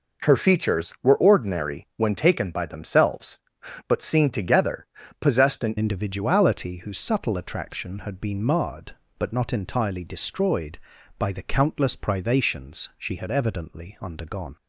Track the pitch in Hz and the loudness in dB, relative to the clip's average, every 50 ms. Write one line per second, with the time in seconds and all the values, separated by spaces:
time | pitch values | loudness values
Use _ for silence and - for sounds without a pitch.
0 | _ _ _ _ - - 139 - - 190 185 - - 110 87 80 80 - - _ | _ _ _ _ 4 4 4 6 6 4 4 4 2 0 0 0 -2 -6 -12 _
1 | - 127 143 - - 196 208 165 117 101 92 82 76 73 73 - - _ _ - | 4 4 6 8 8 6 6 6 4 0 -2 -2 -2 -4 -6 -8 -12 _ _ 0
2 | 110 107 101 - - 175 180 - 104 90 80 92 85 82 - 78 76 - - 147 | 0 0 0 4 2 2 2 2 -2 -4 -2 -4 -4 -4 -6 -12 -10 2 4 4
3 | 147 80 - - - - - _ _ _ _ _ - - - - - _ 120 - | 4 4 0 -6 -12 -14 -14 _ _ _ _ _ -18 -16 -16 -16 -2 _ -2 0
4 | - - - 156 151 139 - - 95 90 123 180 151 95 - - - _ _ - | 0 2 2 4 2 2 0 -2 0 2 2 2 2 0 -4 -6 -12 _ _ -20
5 | - - - _ - 151 117 120 135 139 - - - 110 110 - 107 104 104 87 | -20 -20 -18 _ 0 2 6 6 4 4 4 0 -2 -2 0 0 -2 -2 -2 -4
6 | 107 101 95 101 98 120 165 208 202 127 101 - - 92 90 87 - 107 98 - | -4 -6 -4 -4 -2 0 2 4 4 2 2 0 -4 -6 -10 -8 -10 -6 -4 -2
7 | - - - - - 123 98 90 90 - - 95 78 - - - - 92 92 101 | 0 0 -2 0 0 -2 -4 -2 -6 -6 -8 -8 -8 -8 -10 -10 -10 -8 -10 -8
8 | - 107 95 98 - 104 101 98 107 127 156 175 120 76 65 80 87 - - _ | -8 -8 -8 -6 -6 -4 -4 -2 0 0 2 0 0 -2 -6 -10 -16 -18 -18 _
9 | _ _ _ _ 95 - 110 123 120 - - 107 95 - - 123 113 101 95 92 | _ _ _ _ -6 -2 -2 -4 -2 -2 -2 -4 -4 -2 -2 -2 -2 0 -2 -6
10 | 87 82 95 - - - - - 196 196 147 92 80 76 78 - - - - - | -8 -8 -4 -4 -4 -4 -2 -2 0 0 0 -2 -4 -6 -12 -16 -20 -20 -20 -20
11 | - _ - - 107 101 95 92 - - - 135 139 156 - - 143 127 - - | -20 _ -6 -4 -4 -4 -4 -6 -4 0 2 2 2 2 2 0 0 0 0 -2
12 | - - 98 95 90 113 127 135 - - - 69 65 69 - - - - _ _ | -2 -2 -2 -2 0 0 0 2 2 0 -2 -4 -10 -10 -8 -8 -10 -10 _ _
13 | - - 92 85 92 92 117 143 120 113 - 87 80 - - 82 85 90 - _ | -8 -6 -6 -6 -4 -2 -2 0 0 0 -2 -4 -8 -8 -12 -14 -16 -16 -14 _
14 | 110 92 82 78 80 78 - 98 87 69 71 _ _ | -10 -10 -8 -10 -10 -8 -8 -8 -8 -10 -12 _ _